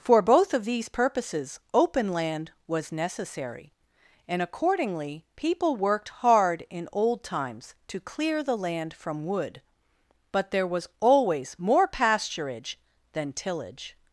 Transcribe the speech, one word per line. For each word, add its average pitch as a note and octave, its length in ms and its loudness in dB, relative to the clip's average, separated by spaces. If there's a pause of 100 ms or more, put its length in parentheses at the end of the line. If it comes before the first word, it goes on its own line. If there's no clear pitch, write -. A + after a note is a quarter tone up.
For A3+ 200 8
both B3+ 320 6
of A#3+ 100 0
these A#3 240 -4
purposes A#3 720 -4 (160)
open A#3+ 380 4
land D#3+ 400 -4 (160)
was D#3+ 240 -4
necessary; D#3 800 -6 (560)
and F3+ 120 -2
accordingly, F3 840 -2 (100)
people E4 400 0
worked G#3 340 0
hard G3 640 4
in F3 220 -8
old A3+ 320 0
times C3 500 -6 (140)
to G3 100 -8
clear D#4 420 -4
the B3+ 160 -2
land E3 380 -4
from D#3 320 -6
wood. E3 340 -4 (720)
But G3 220 -2
there F#3+ 160 0
was F3 200 -4 (120)
always G#3+ 580 2
more B3 300 2
pasturage E3 880 -2 (340)
than C#3+ 220 -6
tillage. C#3+ 640 -8 (160)